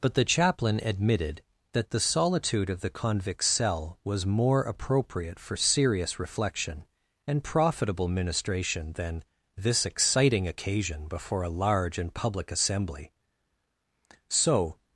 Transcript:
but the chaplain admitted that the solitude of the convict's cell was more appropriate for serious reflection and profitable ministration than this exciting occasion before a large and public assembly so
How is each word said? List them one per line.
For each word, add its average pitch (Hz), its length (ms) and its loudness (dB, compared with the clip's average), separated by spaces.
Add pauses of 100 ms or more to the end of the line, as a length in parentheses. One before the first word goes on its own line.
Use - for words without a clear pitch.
but 131 140 0
the 123 100 4
chaplain 117 580 2
admitted 98 600 0 (300)
that 113 180 -2
the 117 80 0
solitude 160 680 2
of 92 120 -4
the 95 80 -4
convict's 98 560 -2
cell 85 580 0
was 101 220 -2
more 123 380 2
appropriate 101 760 -2
for - 160 -8
serious 107 640 2
reflection 85 640 -4 (420)
and 143 160 0
profitable 104 640 0
ministration 90 840 -2
than 82 300 -6 (320)
this 113 300 0
exciting 120 640 2
occasion 82 600 -4
before 90 360 -4
a 87 60 -4
large 92 500 0
and 87 140 -4
public 98 380 -4
assembly 82 600 -2 (1160)
so 95 520 2 (160)